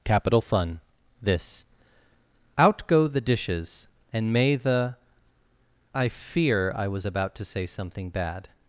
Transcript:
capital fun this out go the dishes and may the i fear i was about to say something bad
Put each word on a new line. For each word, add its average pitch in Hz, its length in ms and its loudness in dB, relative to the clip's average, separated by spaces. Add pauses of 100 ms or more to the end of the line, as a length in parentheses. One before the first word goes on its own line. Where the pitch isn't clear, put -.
capital 107 380 4
fun 85 380 -2 (420)
this - 440 -2 (920)
out 190 300 4
go 156 200 4
the 139 140 -2
dishes 104 680 -2 (240)
and 113 220 -2
may 131 220 4
the 123 400 -2 (1000)
i 127 140 0
fear 113 680 0
i 98 120 -2
was 98 180 -4
about 95 320 -4
to 101 100 -8
say 95 200 -6
something 92 440 -8
bad 87 380 -6 (200)